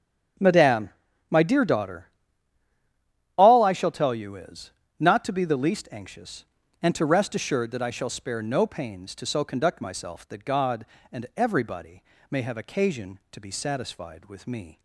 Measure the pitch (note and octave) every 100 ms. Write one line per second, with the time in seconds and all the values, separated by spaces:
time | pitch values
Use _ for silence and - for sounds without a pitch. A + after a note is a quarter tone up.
0 | _ _ _ _ F#3+ F3 C#3+ A2+ G#2 _
1 | _ _ _ D#3+ E3 C#4 G3+ A2+ G2 E2+
2 | - _ _ _ _ _ _ _ _ _
3 | _ _ _ - G3+ B3 G3+ F3+ F3 -
4 | C#3+ A#2 G2+ G2 E2 - - _ _ _
5 | D#3+ A3 - F#3 F3 C#3 D3 G#3 - A2
6 | F#2 - F#2 - _ _ _ _ C3+ -
7 | D3+ F3 G3+ G#3 - C3+ A#2 B2 A#2+ -
8 | B2+ - - A2+ G#2+ C#3 G#3+ - A#2+ F#2
9 | F#2 - B2+ D3+ D3 C3 D#3+ - G2 F2+
10 | F#2 E2+ - G#2+ - C#3 C3 A#2 A2 -
11 | _ B2+ A#2 - A#3 F3+ A2+ F2+ D#2+ F2+
12 | _ _ _ C#3 B2 A2 - - G3 C3
13 | F#2+ F#2+ _ - G2 - D3 C#3 A2 -
14 | E2+ E2 - G2 - A#2+ E2+ -